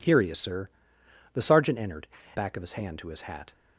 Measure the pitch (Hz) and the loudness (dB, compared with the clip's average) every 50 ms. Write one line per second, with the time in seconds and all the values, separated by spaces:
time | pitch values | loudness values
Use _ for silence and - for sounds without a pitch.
0 | - 170 165 131 98 82 80 - - 101 90 92 95 - _ _ _ _ _ _ | 4 6 6 6 6 2 -2 -6 -6 -4 -6 -6 -8 -10 _ _ _ _ _ _
1 | _ _ - - _ _ _ 131 113 - 156 160 147 165 135 113 110 98 80 76 | _ _ -20 -20 _ _ _ 0 4 6 6 6 6 4 -2 -2 -4 -8 -8 -10
2 | - _ - - - - - 107 101 95 - 104 87 - - - 104 92 80 80 | -14 _ -20 -20 -20 -10 -6 -6 -6 -6 -6 -8 -10 -8 -8 -8 -8 -8 -8 -10
3 | - 85 78 - - - 82 73 - - _ _ _ _ _ | -10 -10 -10 -10 -10 -10 -12 -12 -14 -18 _ _ _ _ _